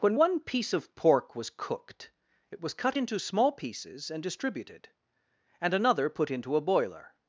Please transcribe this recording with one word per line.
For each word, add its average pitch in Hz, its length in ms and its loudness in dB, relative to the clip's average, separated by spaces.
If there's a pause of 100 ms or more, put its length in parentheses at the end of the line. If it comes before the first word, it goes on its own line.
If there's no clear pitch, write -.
When 208 160 4
one 320 240 4
piece - 340 -2
of - 220 -2
pork 139 400 4
was 113 160 -6
cooked, - 640 -10 (400)
it - 80 -16
was 165 120 -6
cut 262 260 -2
into 240 220 -2
small 233 360 0
pieces 120 580 -12
and 160 100 -6
distributed, 160 680 -6 (720)
and 175 120 0
another 190 360 4
put 156 200 0
into 131 280 -2
a 151 40 4
boiler. 127 540 -2 (140)